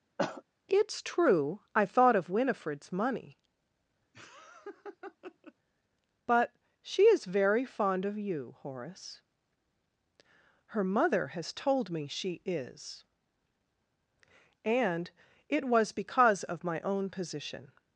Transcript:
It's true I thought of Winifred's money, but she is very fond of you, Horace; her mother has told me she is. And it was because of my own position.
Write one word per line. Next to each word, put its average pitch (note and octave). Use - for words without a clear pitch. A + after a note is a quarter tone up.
It's G#4
true F#3+
I G#3+
thought B3
of F3+
Winifred's G3
money, G3
but A#3+
she -
is G#4
very G3+
fond F#3+
of G#3
you, D#3
Horace; C3+
her G#3
mother G3
has D#3+
told C4+
me D#3+
she F3
is. -
And G3
it D4
was A#3
because A3
of E3+
my E3
own G3
position. D3+